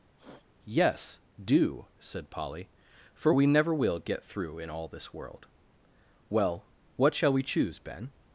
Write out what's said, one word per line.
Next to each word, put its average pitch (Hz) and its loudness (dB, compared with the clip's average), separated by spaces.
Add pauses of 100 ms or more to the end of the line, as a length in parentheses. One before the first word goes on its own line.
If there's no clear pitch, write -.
(640)
"Yes, 123 -2 (220)
do," 98 2 (120)
said - -10
Polly, 78 -10 (460)
"for - 2
we 139 6
never 151 4
will 110 2
get - -6
through 82 -8
in 82 -8
all 80 -8
this - -10
world. 69 -14 (800)
Well, 104 0 (280)
what 143 4
shall 143 2
we 135 2
choose, 123 -2
Ben?" 87 -12 (240)